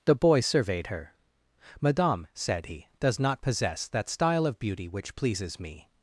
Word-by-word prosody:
The 150 - +7
boy 155 +2 +7
surveyed 105 - +1
her. - - -9 0.7
"Madame," 145 - +2
said - - -3
he, - - -13
"does 130 -7 +2
not 135 0 +1
possess 130 -8 -1
that - - -3
style 165 -1 +2
of 140 -9 -2
beauty 95 -4 -5
which 100 +3 -9
pleases 95 -8 -3
me." 80 -3 -14
120 Hz, 170 wpm, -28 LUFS, 95-145 Hz, 0.7 s, The